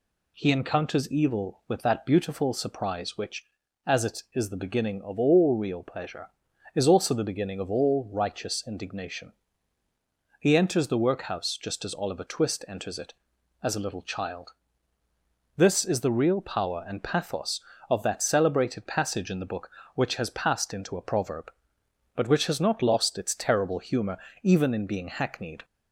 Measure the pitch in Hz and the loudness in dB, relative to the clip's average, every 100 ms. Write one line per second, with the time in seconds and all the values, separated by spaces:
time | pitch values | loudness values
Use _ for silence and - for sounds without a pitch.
0 | _ _ _ - 147 135 127 156 156 151 | _ _ _ -2 2 2 2 0 2 0
1 | 135 147 147 110 92 - _ 110 - 113 | 0 0 2 0 -4 -8 _ 0 2 0
2 | - 160 165 147 139 120 117 - 98 87 | 4 2 2 -2 -2 0 -6 -4 -6 -4
3 | 87 - 104 - _ _ _ _ - 131 | -8 -8 -8 -8 _ _ _ _ 0 2
4 | 113 - - 131 104 95 95 120 110 98 | 2 -4 -6 -4 -4 -6 -2 0 0 -4
5 | 101 101 131 180 160 117 101 90 - 95 | -6 0 6 6 6 2 -2 -6 -8 -12
6 | 90 92 92 _ _ _ - 160 135 190 | -10 -12 -18 _ _ _ -4 2 6 6
7 | - 123 107 95 101 95 95 110 139 139 | 4 0 -2 -2 -4 -4 -2 0 2 0
8 | 113 98 101 - 95 - - 98 95 98 | -2 -2 -2 -4 -8 -8 -6 -8 -8 -8
9 | 87 - - _ _ _ _ _ _ _ | -10 -12 -14 _ _ _ _ _ _ _
10 | _ _ _ _ 147 156 180 180 139 117 | _ _ _ _ 4 6 4 2 2 2
11 | 120 131 - 87 - - 104 - 101 - | 2 0 -4 -6 -6 -6 -8 -8 -8 -6
12 | 98 92 107 - 151 - - 92 - - | -6 -6 -10 -2 0 0 -10 -12 -10 -10
13 | - - _ _ _ _ 127 107 98 92 | -12 -18 _ _ _ _ -4 -2 -4 -8
14 | - - 90 87 - _ _ _ _ _ | -8 -6 -6 -8 -16 _ _ _ _ _
15 | _ _ _ _ _ - 185 - - 135 | _ _ _ _ _ 4 4 4 0 0
16 | 135 117 151 190 - - 92 87 87 98 | 2 4 4 2 0 -2 -2 -4 -6 -8
17 | - 180 - - - - - - - 117 | -2 -4 -2 -8 -6 -8 -10 -20 -2 0
18 | 113 98 - 151 160 143 123 - - - | 2 0 2 4 4 4 0 -2 -4 -2
19 | 156 113 90 95 92 92 - - - - | -2 -4 -4 -6 -6 -8 -10 -20 -10 -2
20 | 127 - 117 - 160 131 - 101 95 92 | 0 0 -4 -2 0 0 -4 -6 -8 -10
21 | - 107 95 80 - _ _ _ _ _ | -2 -2 -2 -8 -12 _ _ _ _ _
22 | _ - 117 147 - 143 190 220 120 113 | _ -4 2 2 2 0 0 2 2 2
23 | - - - - - 110 92 92 - 127 | 0 -4 -8 -4 0 2 0 -4 -2 -2
24 | 98 90 - - 196 180 147 113 101 101 | -2 -6 -14 -4 4 4 4 0 -2 -6
25 | 87 - 135 - 82 78 - _ _ | -6 -4 -6 -6 -12 -14 -20 _ _